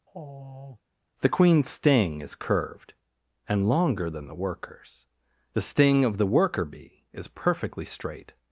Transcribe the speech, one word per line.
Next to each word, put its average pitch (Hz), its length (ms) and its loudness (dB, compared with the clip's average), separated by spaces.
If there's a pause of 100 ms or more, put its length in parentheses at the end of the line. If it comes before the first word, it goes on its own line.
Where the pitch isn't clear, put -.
(1200)
The 135 80 4
queen's 170 380 4
sting 98 540 2
is 73 140 -12
curved, - 580 -4 (560)
and 101 180 2
longer 120 440 0
than 73 160 -10
the 71 100 -12
worker's: - 720 -10 (460)
the 110 120 0
sting 139 400 4
of 104 140 -2
the 104 80 4
worker 123 360 2
bee 73 480 -12
is - 160 -12
perfectly - 580 -4
straight. - 500 -12 (160)